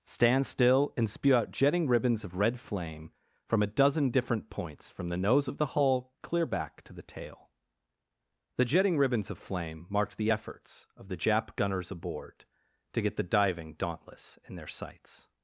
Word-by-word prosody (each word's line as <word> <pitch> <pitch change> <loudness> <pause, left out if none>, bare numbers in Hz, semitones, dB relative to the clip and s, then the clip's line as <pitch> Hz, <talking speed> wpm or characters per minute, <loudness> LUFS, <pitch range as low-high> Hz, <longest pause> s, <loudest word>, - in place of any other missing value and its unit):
Stand 130 +3 +3
still 130 +3 +4
and 115 -3 +1
spew 135 +5 +4
out 120 - +1
jetting 150 +4 +2
ribbons 120 -2 +2
of 90 -2 -9
red 115 +5 +2
flame 80 -8 -7 0.3
from 115 -2 +1
a 105 - +2
dozen 140 +6 +3
different 120 -3 -1
points 80 -4 -8
from 85 - -7
the 85 - -2
nose 125 +10 +3
of 130 - -5
the 150 - +1
hull 130 -2 +1
clear 170 0 0
back - - -5
to - - -17
the - - -12
tail. - - -13 1.1
The 125 - +4
jetting 175 +6 +3
ribbons 125 -7 +1
of - - -7
flame 85 -3 -7
marked 105 0 -1
the 110 0 +1
efforts 110 -1 -5
of 95 - -17
the 95 - -5
Jap 110 -1 0
gunners 95 -3 -1
aboard 85 -2 -8 0.5
to - - -1
get - - -1
the - - -1
diving 90 -4 +1
Dauntless 80 0 -8
in - - -10
their - - -10
sights. - - -10
110 Hz, 185 wpm, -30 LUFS, 95-130 Hz, 1.1 s, still